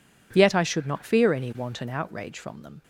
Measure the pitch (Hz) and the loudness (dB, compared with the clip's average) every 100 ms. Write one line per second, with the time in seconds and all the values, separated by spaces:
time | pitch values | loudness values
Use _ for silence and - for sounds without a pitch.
0 | _ _ _ 180 196 190 170 165 139 143 | _ _ _ 4 6 4 2 -2 -2 -6
1 | - 226 233 139 127 120 123 120 123 131 | 0 4 4 2 -4 -6 -8 -6 -6 -6
2 | - - - - - - - 143 | -6 -8 -10 -12 -14 -14 -18 -18